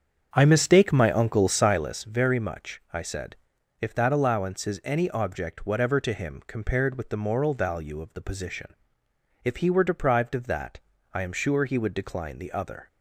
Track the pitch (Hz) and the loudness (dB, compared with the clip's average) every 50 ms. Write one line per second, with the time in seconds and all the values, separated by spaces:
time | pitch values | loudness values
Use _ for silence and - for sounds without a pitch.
0 | _ _ _ _ _ _ - 131 139 147 160 151 - - 185 190 202 - 156 131 | _ _ _ _ _ _ 4 6 6 8 6 6 6 8 8 8 8 6 4 4
1 | 117 107 - 107 117 110 - 107 98 92 - - - 104 101 85 76 62 - - | 4 4 4 2 2 2 4 4 4 4 4 4 4 4 4 2 -2 -4 -8 -10
2 | - 110 107 120 127 131 127 120 110 90 - - - - - - _ _ - 85 | -12 -6 -2 0 2 2 2 0 -2 -4 -8 -8 -14 -16 -18 -18 _ _ -8 -8
3 | 82 - - 76 62 - - _ _ _ _ _ _ _ _ _ 113 107 - - | -8 -6 -8 -8 -10 -10 -14 _ _ _ _ _ _ _ _ _ -8 -6 -2 0
4 | 117 127 147 147 139 127 117 104 95 95 92 - - 104 101 85 - 127 143 160 | 0 2 2 2 2 2 2 0 -2 -4 -6 -6 -6 -6 -6 -6 -6 -4 -2 0
5 | 180 - - 113 107 92 92 - 87 82 _ - - 101 104 110 123 120 139 139 | -2 -2 0 -2 -4 -2 -4 -6 -8 -8 _ -8 -4 -4 0 0 0 2 0 0
6 | - 127 104 - 98 78 69 67 - - - 113 104 - 131 127 135 135 131 131 | 0 -2 -4 -4 -6 -10 -10 -14 -18 -12 -12 -4 -4 -2 0 0 0 -2 -4 -6
7 | 110 - - 104 107 104 110 123 147 151 143 120 95 90 85 85 78 76 76 76 | -8 -6 -6 -4 -2 -2 0 0 0 -2 -2 -2 -2 -2 -2 -6 -8 -8 -10 -10
8 | 78 - _ - - - 98 98 92 82 - - - - _ _ _ _ _ _ | -10 -12 _ -10 -8 -8 -8 -6 -8 -8 -10 -12 -12 -16 _ _ _ _ _ _
9 | _ _ _ _ _ _ _ _ _ 123 - - 170 180 180 185 185 180 170 - | _ _ _ _ _ _ _ _ _ -6 -4 0 0 2 2 2 2 2 -2 0
10 | - 135 123 117 120 - - 123 123 110 87 73 67 64 _ - _ _ _ _ | 2 2 2 2 2 0 -4 -8 -4 -4 -4 -4 -4 -12 _ -20 _ _ _ _
11 | _ _ - 95 95 90 90 - - 143 143 143 143 127 135 123 110 104 90 98 | _ _ -8 -8 -6 -6 -6 -4 -2 0 0 0 0 0 -2 -2 -2 -2 -4 -4
12 | 95 - - 92 80 76 65 62 92 - - 98 95 - - - - _ _ _ | -8 -6 -8 -8 -8 -8 -10 -12 -12 -6 -6 -6 -6 -6 -10 -16 -18 _ _ _